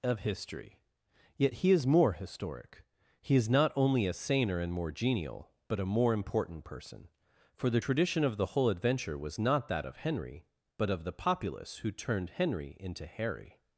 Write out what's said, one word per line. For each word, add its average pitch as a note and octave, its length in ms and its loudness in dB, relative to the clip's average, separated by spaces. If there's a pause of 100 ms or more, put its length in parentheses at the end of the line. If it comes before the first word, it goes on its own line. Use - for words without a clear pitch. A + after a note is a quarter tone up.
of B2 180 0
history; - 600 -6 (560)
yet C3 180 2
he F#3 160 4
is E3 140 6
more C#3 280 6
historic. D#2+ 720 -10 (380)
He - 140 2
is A2+ 140 4
not C#3+ 260 4
only C3 320 4
a F2+ 60 0
saner A2+ 460 0
and F2 140 -2
more E2+ 180 -2
genial D#2 600 -4 (160)
but G#2 120 -4
a F#2 60 -2
more A2+ 280 2
important G2 520 -2
person. - 420 -14 (480)
For C3 140 0
the A#2 100 4
tradition D3+ 480 2
of A2+ 120 2
the G2+ 100 2
whole C3 240 2
adventure G2 480 -2
was D2+ 200 -6
not B2+ 300 2
that D#2 160 -2
of C2 120 -10
Henry, D#2+ 500 -6 (300)
but G#2 120 0
of E2+ 160 -2
the F2 80 -4
populace G#2 680 -4
who A2 120 -2
turned F#2+ 400 -4
Henry F#2 500 -4
into F2+ 240 -8
Harry. D2+ 560 -8 (160)